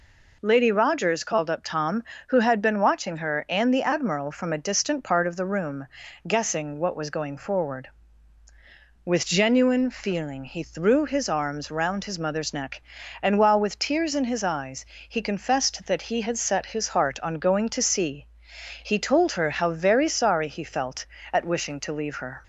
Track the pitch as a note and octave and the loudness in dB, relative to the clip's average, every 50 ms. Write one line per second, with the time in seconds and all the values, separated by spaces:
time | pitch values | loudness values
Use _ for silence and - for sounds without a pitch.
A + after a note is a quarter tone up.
0 | - - - - - - - _ - G#3 A3+ B3 A#3+ A3+ G3+ G3+ A3 C#4 E4 D4 | -20 -20 -20 -20 -20 -20 -16 _ 2 4 6 6 6 6 4 4 4 4 2 2
1 | F#3+ F3 E3 D#3 - - - F#3 E3 D#3+ D#3+ - - - E3+ D#3+ D3+ D#3 F#3+ A#3 | 2 0 0 0 -2 0 0 0 2 0 -2 -4 -4 -4 -2 0 0 0 0 -2
2 | A#3 - - - - - C4 B3+ A3 A#3+ A#3 G#3 G3 A3 G#3+ G#3 G3 A#3+ E4 - | -4 -8 -18 -20 -4 2 2 4 6 4 4 4 2 0 2 4 4 4 2 2
3 | - F#3+ E3+ D#3 D#3+ D#3 D3 D3+ - - F3 G3 A#3 B3+ B3+ C4+ - - C#4+ D#4 | -4 -8 -6 -4 -2 -2 -2 -2 -2 -2 0 2 4 4 4 2 2 0 0 0
4 | C#4+ G3 D3+ C#3+ C#3 D3 - - F#3+ E3+ D#3 D3+ - G3 G3+ - - - D4+ C#4 | 0 -2 -2 -2 -4 -6 -6 -6 -4 -4 -4 -2 -2 -2 -2 0 0 0 -2 -4
5 | - - F3+ F3 F3 F3 E3+ F3+ F#3 F#3 G3+ G3+ F3 D3 C#3+ C#3 - _ - - | 0 2 2 2 2 2 0 -2 -2 -2 0 -2 -2 -2 -6 -8 -10 _ -16 -20
6 | - - - - _ E3+ G3+ A3+ A3 - - D#3+ D3+ D3 D3 D3 E3 F3+ - - | -20 -20 -20 -16 _ 0 0 0 0 0 -2 -4 -4 -4 -4 -2 -2 -2 -2 -4
7 | D3+ D3 - E3 D3+ C#3+ C#3+ - - - G3+ F#3+ E3 C#3 C3 C3 C3+ - _ - | -8 -6 -4 -4 -4 -4 -8 -10 -4 -2 0 0 0 -2 -4 -8 -10 -14 _ -20
8 | - _ - - - - - - - - - - - - - - - _ _ _ | -20 _ -20 -20 -20 -20 -20 -20 -20 -20 -20 -20 -20 -20 -20 -20 -20 _ _ _
9 | _ F3+ F3 E3+ - - E3+ F3+ G#3+ A3+ B3 B3+ B3+ B3+ B3+ B3+ B3+ B3+ - - | _ 0 0 0 2 2 2 4 4 6 6 6 6 4 4 2 0 -2 -4 -4
10 | - G3+ F3+ E3+ D#3 D3 C#3 C3+ C3+ C3+ - E3+ D#3 - - D#3+ E3 G3+ B3 D4+ | -4 -2 -2 -2 -4 -6 -8 -10 -12 -10 -8 -8 -8 -8 -8 0 4 4 4 4
11 | D4+ - C4 C#4+ C4 - D#3+ D3+ D3 C#3+ C#3+ D3 C#3+ - D#3 D#3 E3 F3+ G3 G3+ | 2 0 -2 -2 -2 0 0 0 0 -2 -4 -6 -8 -6 -4 -2 -2 0 -2 -4
12 | F#3+ G#3 G3 E3+ D#3+ D#3 D3 D#3+ D3+ - - D3 C3+ C3 - - _ - - - | -6 -8 -6 -4 -4 -2 -2 -2 -4 -4 -4 -6 -6 -8 -10 -16 _ -20 -20 -18
13 | - - - - - G3 G3+ G3+ G#3+ G#3+ G#3+ G#3 G#3 G3+ - _ - - C#4+ D#4+ | -16 -16 -10 -2 0 2 4 6 6 6 6 4 2 0 -2 _ -4 -2 0 0
14 | E4 D#4 C#4 C#4+ C4 A#3 B3 A3+ G3 F3+ D#3+ C#3+ C3+ C3 C3+ - - - - - | 0 0 0 0 0 0 -2 0 0 -2 -2 -2 -6 -8 -12 -14 -16 -18 -20 -20
15 | - - - A3+ G#3+ - G#3 F#3 - - B3+ C4+ C4 - - - F#3 - F#3 E3+ | -20 -6 -6 -4 -2 -2 -4 -4 0 0 2 2 2 -2 -4 -6 -2 -2 -2 -2
16 | - - A#3 A#3 G3+ A3 A#3+ A#3 - - G3+ F#3 - - - A3 G#3+ - - F#3+ | 0 -4 -4 -2 -2 -2 -4 -4 -2 0 0 0 -2 -2 -4 -4 -4 0 2 2
17 | D3+ C3+ C3+ - - E3 E3 D#3 D3 F#3 F#3+ G3+ A3 A3+ - C4 A#3 - - G#3 | 2 2 0 -4 -6 -4 -4 0 2 2 2 2 0 -2 -2 -2 -2 0 0 0
18 | F3+ D3 C3+ C#3+ - - - - - - - - - - - - - - G#3+ G3+ | -2 -2 -4 -8 -16 -20 -20 -20 -20 -20 -20 -18 -16 -16 -16 -16 -4 -2 -2 -2
19 | - - B3+ D#4+ F4+ E4+ - F#3 D#3+ D3+ D3 - F3 E3+ E3 D#3+ E3+ F#3+ G#3+ B3+ | 2 4 4 4 4 4 2 0 0 0 0 0 0 0 0 2 2 4 4 4
20 | D4+ D#4+ - - A#3+ G#3+ F3+ D#3 D#3 C#3+ - - C#3+ - - D3+ C3 B2+ B2+ - | 2 2 0 2 2 2 2 2 0 -4 -6 -10 -12 -6 -4 -4 -4 -4 -6 -10
21 | - - - - - - - F3 - E3+ F3 D#3+ - - D3 C#3 - - D3+ D3+ | -14 -14 -18 -20 -10 -2 -2 0 2 2 -2 -2 -2 -6 -8 -8 -6 -6 -4 -4
22 | D3+ D3 C#3+ - C3 B2+ C3 C3 - | -4 -6 -6 -8 -10 -10 -12 -14 -18